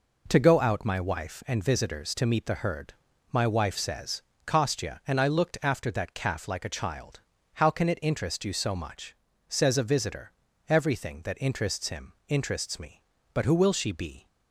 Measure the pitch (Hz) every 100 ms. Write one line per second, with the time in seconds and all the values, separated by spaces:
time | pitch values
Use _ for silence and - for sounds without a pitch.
0 | _ _ - 151 147 165 131 104 - 92
1 | 90 82 78 - - 120 92 117 85 76
2 | 73 - 120 113 - 107 107 76 - _
3 | _ _ _ 127 117 110 104 - - 78
4 | - - _ _ - 160 143 - 82 -
5 | - 135 139 156 175 - 143 131 123 104
6 | 87 - 104 87 - 92 - - 90 78
7 | - - _ _ _ - 156 - 170 -
8 | 151 156 92 - 104 90 110 92 73 -
9 | - _ _ _ _ - 143 127 113 139
10 | 104 78 - _ _ _ - 156 147 117
11 | - 73 - 92 135 - 101 - - 78
12 | 65 _ _ 143 - 90 - - 78 -
13 | _ _ _ 131 107 170 196 185 107 87
14 | 82 64 _ _ _